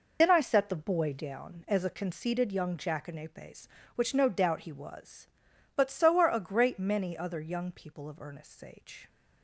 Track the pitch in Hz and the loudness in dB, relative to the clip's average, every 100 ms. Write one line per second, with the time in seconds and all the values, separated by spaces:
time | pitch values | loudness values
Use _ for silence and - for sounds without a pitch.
0 | _ _ 330 349 - 214 - 165 180 175 | _ _ 6 6 6 2 2 -6 -2 0
1 | 156 139 151 135 147 170 170 196 175 - | 0 -2 -8 -8 -12 -14 -2 0 0 -4
2 | 196 - 240 233 233 190 180 175 180 156 | -6 -4 -2 0 0 0 -2 -4 -4 -4
3 | - 160 156 - 151 - - - - - | -6 -10 -12 -14 -18 -18 -20 -20 -12 -4
4 | 240 269 262 185 175 160 - 143 143 - | 0 4 2 4 2 2 -6 -12 -12 -14
5 | - - - _ _ _ _ - 269 - | -18 -20 -20 _ _ _ _ 0 0 4
6 | 330 349 339 220 170 202 247 - 190 208 | 6 6 4 2 0 2 2 2 -2 -2
7 | 185 165 175 160 160 175 180 - 151 - | -2 -6 -6 -6 -6 -6 -6 -10 -18 -12
8 | 147 147 147 143 - - - - - - | -12 -12 -14 -14 -18 -18 -18 -18 -18 -20
9 | - _ _ _ | -20 _ _ _